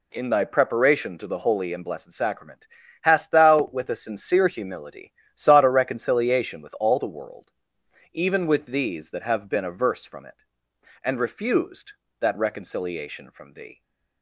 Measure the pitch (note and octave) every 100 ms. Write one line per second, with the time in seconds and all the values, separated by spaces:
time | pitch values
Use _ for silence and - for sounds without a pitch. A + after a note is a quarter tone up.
0 | _ A2+ B2+ G#2+ G2 - C3+ A#2+ C3+ D3
1 | G#2 F2 F#2+ F#2 A#2+ G#2 F2+ F2 F2 D#2+
2 | - - A2+ G2 D2+ C2+ - - - _
3 | D#3+ D#3 - D#3+ D#3+ D#3 C#3+ C3 B2 A2+
4 | - G#2 - F#3 F#3 - F#2+ F2 D2 -
5 | - _ _ - - D3 C3 C3 B2+ B2+
6 | - B2 A#2+ B2+ A2 D#2+ D2+ - A2 B2+
7 | A#2 D2+ A#1+ - _ _ _ _ _ _
8 | _ - F3+ F#3+ E3+ D3 - C#3 B2 E2
9 | D2+ F2 A2 A2+ G2+ G#2 F#2 F#2 B2 -
10 | - D2+ C2+ _ _ _ _ _ _ _
11 | - B2+ A#2+ - A3+ G3 F#2 - - _
12 | _ _ A2+ G2 G#2+ A2+ F#2+ G#2+ F2+ E2+
13 | D2 - C2+ - C#2+ D2 C#2+ B1 _ _
14 | _ _